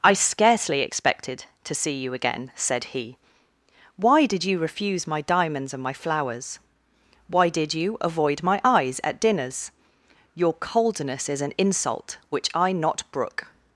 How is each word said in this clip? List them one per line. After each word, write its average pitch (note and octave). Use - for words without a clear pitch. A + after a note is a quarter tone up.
"I G3
scarcely G#3
expected -
to -
see -
you C3
again," B2+
said B2
he. B2
"Why C#4
did F#3+
you F#3+
refuse F3+
my D3+
diamonds D3+
and C3
my C3
flowers? C3+
Why F3
did D#3
you F3+
avoid D3+
my F#3+
eyes D#3+
at -
dinners? D#3
Your E3+
coldness E3
is C#3+
an C#3+
insult F#3
which -
I F3+
not E3
brook." -